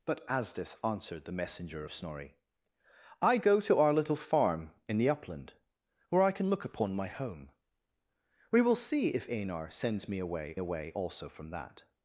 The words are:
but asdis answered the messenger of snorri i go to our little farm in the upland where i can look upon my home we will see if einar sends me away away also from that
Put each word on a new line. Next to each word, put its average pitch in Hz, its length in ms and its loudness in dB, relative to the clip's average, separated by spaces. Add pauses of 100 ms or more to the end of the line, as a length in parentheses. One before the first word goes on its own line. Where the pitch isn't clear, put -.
but - 220 -4
asdis 117 560 -2
answered 95 420 -4
the 90 120 -6
messenger 82 480 -4
of 76 80 -10
snorri 73 440 -8 (880)
i 233 160 4
go 208 220 6
to - 180 4
our 151 140 6
little 151 240 2
farm 82 560 2 (160)
in 107 100 0
the 123 120 4
upland 78 440 -6 (560)
where 185 120 4
i 190 100 6
can 190 180 -2
look 196 140 0
upon 98 320 -2
my 95 120 -4
home 90 420 -10 (1000)
we 233 120 6
will 233 140 6
see 277 340 0
if - 200 -2
einar 92 400 -4
sends 107 380 0
me 101 100 -4
away 82 380 -4
away 85 380 -4
also 87 360 -6
from 78 200 -12
that 78 340 -12 (200)